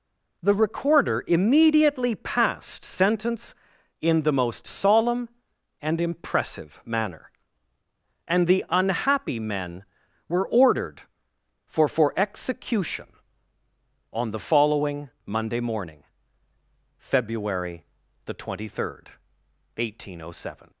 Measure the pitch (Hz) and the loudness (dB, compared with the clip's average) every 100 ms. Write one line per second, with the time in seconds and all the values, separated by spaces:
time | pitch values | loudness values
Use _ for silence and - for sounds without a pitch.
0 | _ _ _ _ 190 202 214 - 277 302 | _ _ _ _ 0 2 0 0 2 4
1 | 156 117 - 170 202 294 320 302 302 294 | 4 -2 0 2 4 6 6 6 2 2
2 | 247 214 - - 214 90 - - - - | -2 -2 -4 0 0 -2 -12 -14 -14 0
3 | 196 220 226 233 - - _ _ _ _ | 2 2 -2 -6 -10 -20 _ _ _ _
4 | 160 165 151 139 120 - - - 196 220 | 2 2 2 2 0 -2 -12 0 4 4
5 | 233 240 240 _ _ _ _ _ 151 160 | 4 -2 -6 _ _ _ _ _ -4 -2
6 | 170 170 - 151 120 - 76 - - 113 | -2 -4 -2 -2 -2 -10 -14 -16 -4 -2
7 | 107 80 - _ _ _ _ _ _ _ | -2 -6 -20 _ _ _ _ _ _ _
8 | _ _ - 175 175 185 - 180 190 180 | _ _ -4 0 4 2 2 0 0 -2
9 | - 285 - 117 110 98 90 87 - _ | 0 -2 -2 -6 -4 -4 -4 -10 -14 _
10 | _ _ _ 175 190 240 262 151 85 73 | _ _ _ -4 0 4 4 2 -6 -10
11 | - _ _ _ _ _ _ - 151 - | -20 _ _ _ _ _ _ 0 2 4
12 | 147 - 196 - - 254 - 220 175 - | 2 2 -4 -4 -8 -8 -2 -2 -2 -8
13 | - _ _ _ _ _ _ _ _ _ | -14 _ _ _ _ _ _ _ _ _
14 | _ 113 117 104 - 151 147 147 147 143 | _ -4 -2 -4 2 4 4 2 -2 -4
15 | 143 _ - 110 110 120 120 110 85 76 | -10 _ -6 -4 -2 -4 -2 -4 -6 -12
16 | _ _ _ _ _ _ _ _ _ _ | _ _ _ _ _ _ _ _ _ _
17 | - 131 110 113 104 92 90 85 _ _ | -2 -2 -2 -6 -4 -4 -6 -10 _ _
18 | _ _ - 107 - 113 107 - 95 69 | _ _ -12 -10 -8 -8 -6 -6 -6 -8
19 | - - _ _ _ _ _ - 117 104 | -20 -20 _ _ _ _ _ -8 -8 -8
20 | - 85 82 87 92 73 - _ | -14 -10 -10 -10 -12 -12 -20 _